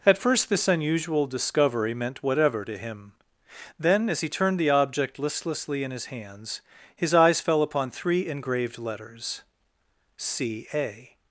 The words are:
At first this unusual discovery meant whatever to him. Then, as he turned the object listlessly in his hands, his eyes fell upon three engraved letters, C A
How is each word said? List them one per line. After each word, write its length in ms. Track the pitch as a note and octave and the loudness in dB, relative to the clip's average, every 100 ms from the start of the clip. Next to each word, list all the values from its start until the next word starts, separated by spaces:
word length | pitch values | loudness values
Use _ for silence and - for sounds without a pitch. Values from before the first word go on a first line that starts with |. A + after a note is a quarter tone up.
At 120 | - F#3+ | 6 4
first 320 | B3 B3+ - | 2 0 2
this 180 | F#3+ - | 0 2
unusual 600 | E3+ D3+ D#3+ E3 D#3 C#3 | 0 0 -2 0 0 0
discovery 640 | B2 - D3+ C#3+ A#2+ A2 | -2 -2 4 4 2 -2
meant 300 | A#2+ A#2+ C3 | -2 -6 -4
whatever 420 | C3+ C#3 D3+ A2+ | -2 4 4 2
to 120 | G2+ G2+ | -6 -10
him. 340 | A2+ G#2 G2+ _ _ _ _ - - - | -10 -12 -18 _ _ _ _ -20 -20 -2
Then, 300 | E3 G3+ A3+ | 2 2 2
as 120 | D#3+ | -2
he 80 | D#3 | -4
turned 300 | - F#3+ F#3 | 0 0 2
the 100 | D3+ | 4
object 500 | C#3+ C#3 C3 C3+ - | 4 2 0 -2 -2
listlessly 640 | D3 - F3 D3 - C#3+ | -6 -4 -6 -6 -6 -6
in 80 | C3+ | -4
his 140 | B2+ | -8
hands, 560 | - B2+ G2+ G2+ A2 - _ - - | -10 -10 -12 -14 -12 -12 _ -20 -20
his 180 | _ E3 | _ 4
eyes 280 | E3+ E3 E3 | 8 8 6
fell 200 | - D#3 | 2 2
upon 300 | D3+ C#3+ B2+ | 2 0 -4
three 360 | - F3+ F3 F#3 | -4 -2 -2 -2
engraved 520 | C#3+ B2+ B2 A#2+ A#2+ | -6 -2 -2 -2 -6
letters, 640 | A#2 G#2 A2 A#2 - - _ _ _ _ _ _ _ - | -8 -8 -12 -12 -10 -10 _ _ _ _ _ _ _ -12
C 500 | - - B2 A2+ - | -8 -4 -4 -6 -6
A 380 | D3+ C3 G#2 B2+ _ _ | -4 -4 -8 -20 _ _